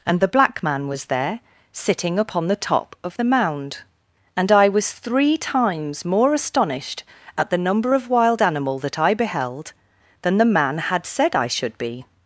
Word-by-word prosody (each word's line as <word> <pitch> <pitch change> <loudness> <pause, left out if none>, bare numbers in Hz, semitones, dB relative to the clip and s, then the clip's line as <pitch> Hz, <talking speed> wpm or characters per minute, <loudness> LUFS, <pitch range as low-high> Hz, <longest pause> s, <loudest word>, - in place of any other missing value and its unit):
And 175 +1 +1
the 195 - +4
black 265 +5 +3
man 140 -2 -2
was 140 -1 -6
there, 135 - -2 0.3
sitting 175 +2 -2
upon 180 -6 -2
the 200 - +2
top 205 - -2
of 180 0 -9
the 240 - -3
mound; 160 - 0 0.6
and 185 +3 0
I 200 -1 +8
was 205 0 +1
three 275 +6 +1
times 180 - -2
more 215 +11 +3
astonished 300 - -2 0.3
at - - -1
the 180 - +2
number 215 +9 +1
of 260 -2 0
wild 230 -2 +3
animal 145 -9 0
that 145 +2 -6
I 160 +5 +3
beheld 155 - -4 0.5
than 185 +3 +1
the 225 - +6
man 160 - +2
had 175 +1 -2
said 305 +4 0
I - - +2
should 120 -2 -3
be. 120 +1 -8
185 Hz, 180 wpm, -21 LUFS, 145-230 Hz, 0.6 s, I